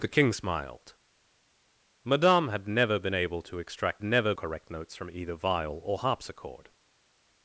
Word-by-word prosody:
The - - -5
king 135 -6 +7
smiled. 80 -10 -6 1.1
Madame 165 +5 +6
had 105 -4 -5
never 110 0 +3
been 95 0 -3
able 90 -2 -1
to 90 - -10
extract 85 +4 -4
never 110 0 +3
correct 80 -4 -8
notes 80 -1 -10
from 90 -2 -11
either 90 0 -8
viol 85 -3 -2
or - - -3
harpsichord. - - -5
95 Hz, 145 wpm, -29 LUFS, 85-110 Hz, 1.1 s, king